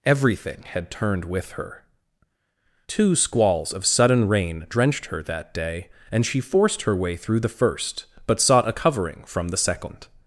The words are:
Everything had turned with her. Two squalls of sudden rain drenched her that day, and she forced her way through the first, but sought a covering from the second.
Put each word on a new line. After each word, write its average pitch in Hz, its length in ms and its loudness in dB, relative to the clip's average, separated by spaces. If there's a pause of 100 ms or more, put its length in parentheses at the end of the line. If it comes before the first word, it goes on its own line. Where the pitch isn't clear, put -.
Everything 135 600 0
had - 260 -6
turned 98 360 -2
with 90 260 -4
her. - 320 -12 (1040)
Two 196 280 4
squalls 95 560 2
of 95 160 -10
sudden 123 440 4
rain 82 400 -2
drenched 127 380 0
her 80 160 -8
that 80 300 -10
day, 82 360 -8 (200)
and 113 160 0
she 139 140 -2
forced 202 440 0
her 104 120 2
way 90 220 -4
through 113 240 -2
the 113 80 -2
first, - 560 -2 (200)
but 113 140 0
sought 123 280 4
a 120 40 -2
covering 113 560 -2
from 87 220 -4
the 87 100 -4
second. - 500 -6 (180)